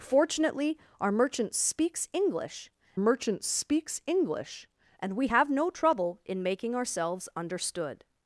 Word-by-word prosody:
Fortunately 310 +1 +2 0.2
our 200 - +1
merchant 235 -1 +1
speaks 325 +2 +1
English 365 +3 -2 0.3
merchant 225 -1 +2
speaks 305 +1 0
English, 335 +3 -2 0.3
and 190 +1 -5
we 270 +1 +1
have 255 +4 +5
no 300 +6 +2
trouble 245 - +1
in 190 0 -5
making 195 +6 -2
ourselves 185 -7 -2
understood. 170 -4 -5
245 Hz, 125 wpm, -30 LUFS, 185-310 Hz, 0.3 s, have